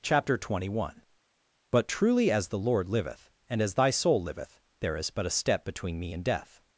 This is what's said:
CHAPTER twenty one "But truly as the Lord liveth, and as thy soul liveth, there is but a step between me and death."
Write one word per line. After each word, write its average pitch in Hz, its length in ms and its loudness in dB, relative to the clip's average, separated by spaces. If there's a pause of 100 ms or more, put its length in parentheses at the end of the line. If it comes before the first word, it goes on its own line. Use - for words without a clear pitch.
CHAPTER 143 320 2
twenty 101 460 -4
one - 220 -8 (640)
"But 120 180 4
truly 233 440 4
as 104 160 2
the 107 100 -6
Lord 98 320 0
liveth, 92 400 -4 (180)
and 113 140 -2
as 104 140 0
thy 135 160 4
soul 143 280 2
liveth, 78 400 -8 (200)
there 80 180 -2
is - 140 -6
but 90 160 -4
a - 100 -2
step - 260 0
between 87 360 -6
me 87 160 -8
and 87 100 -8
death." 87 400 -4 (160)